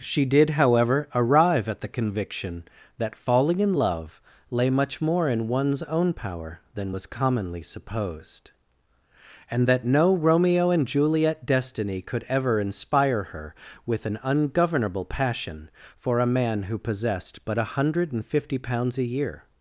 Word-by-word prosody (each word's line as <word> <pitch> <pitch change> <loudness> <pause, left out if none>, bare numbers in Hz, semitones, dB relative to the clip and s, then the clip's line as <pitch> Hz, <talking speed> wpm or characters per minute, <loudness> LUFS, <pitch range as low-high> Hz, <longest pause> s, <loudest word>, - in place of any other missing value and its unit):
She 145 -3 +1
did, 145 +4 +5
however, 130 -1 +4
arrive 135 - +4
at 110 - -5
the - - -6
conviction 100 -6 -5 0.3
that 110 -1 -4
falling 135 +9 +2
in 205 -2 +2
love 80 - -2 0.3
lay 125 +2 +1
much 140 +3 0
more 165 0 +1
in 115 -2 -1
one's 140 +4 0
own 165 +3 0
power 85 - -10
than 100 -2 -6
was 95 0 -6
commonly 100 - -2
supposed; 95 -5 -7 1.0
and 125 +1 +1
that 125 -1 +4
no 155 +10 +4
Romeo 175 +2 +4
and 165 -6 +2
Juliet 155 +4 +1
destiny 125 -8 0
could 120 +6 -6
ever 130 -4 +1
inspire 115 +3 +1
her 75 -1 -12 0.3
with 115 -2 -2
an 110 0 -4
ungovernable 140 - +1
passion 90 - -4 0.3
for 120 -1 -1
a 125 - +3
man 120 -5 0
who 110 +4 -4
possessed 105 -3 -4
but 110 0 -3
a 115 -2 -1
hundred 155 +3 0
and 115 -2 -3
fifty 145 0 -2
pounds 125 +1 -3
a 130 - +1
year. 130 +2 -4
125 Hz, 155 wpm, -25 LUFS, 110-145 Hz, 1.0 s, did